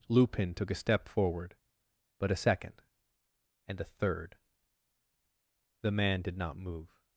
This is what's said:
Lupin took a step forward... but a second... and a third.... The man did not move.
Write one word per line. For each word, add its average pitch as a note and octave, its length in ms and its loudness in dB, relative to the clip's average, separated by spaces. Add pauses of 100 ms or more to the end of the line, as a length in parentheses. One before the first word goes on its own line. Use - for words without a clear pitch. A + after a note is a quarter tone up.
Lupin A2+ 460 4
took F#2+ 180 -4
a - 40 -2
step - 320 0
forward... F2 480 0 (600)
but G2 140 -2
a F#2 40 2
second... - 480 0 (840)
and F#2+ 140 -8
a - 20 -4
third.... E2+ 540 -4 (1400)
The G#2 100 0
man G2+ 300 2
did F2+ 160 -6
not E2+ 200 -4
move. E2+ 420 -10 (160)